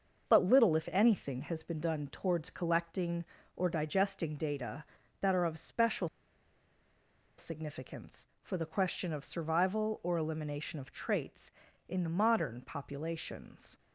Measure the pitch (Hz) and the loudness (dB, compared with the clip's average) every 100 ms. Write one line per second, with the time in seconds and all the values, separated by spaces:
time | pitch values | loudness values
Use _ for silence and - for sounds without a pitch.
0 | _ _ _ 220 180 262 214 156 - 165 | _ _ _ 6 8 6 6 4 2 4
1 | 233 196 - 127 147 165 - 156 165 151 | 4 4 -2 -6 -4 -6 -4 -4 -2 -2
2 | 143 - 185 175 - - 165 170 - - | -6 -4 0 0 -2 -4 2 2 0 -4
3 | 175 170 165 - - - 180 160 151 190 | 0 -2 -4 -14 -20 -2 0 0 0 2
4 | 196 - - 147 151 143 117 131 - - | 2 0 -4 -2 -2 -2 -4 -8 -12 -20
5 | _ _ 196 185 170 160 - - 233 - | _ _ 0 2 0 -2 -8 0 2 2
6 | - _ _ _ _ _ _ _ _ _ | -4 _ _ _ _ _ _ _ _ _
7 | _ _ _ - - 156 156 - - 127 | _ _ _ -18 -8 -6 -4 -6 -8 -10
8 | - - - _ - 175 160 - 185 - | -10 -14 -18 _ -6 -4 -2 2 2 0
9 | 175 151 - 175 156 160 185 214 214 214 | -2 -4 -4 -4 0 4 4 2 0 -2
10 | 180 170 156 160 151 147 - 151 131 - | 0 0 0 -2 -2 -4 -4 -6 -8 -8
11 | - 196 - - - _ - _ - 185 | -2 0 -2 -12 -18 _ -20 _ -4 -2
12 | 170 170 220 226 143 117 - 147 - 139 | 0 4 4 4 0 -4 -8 -8 -6 -6
13 | 160 165 - 85 57 - - - _ | -4 -4 -6 -8 -12 -16 -16 -18 _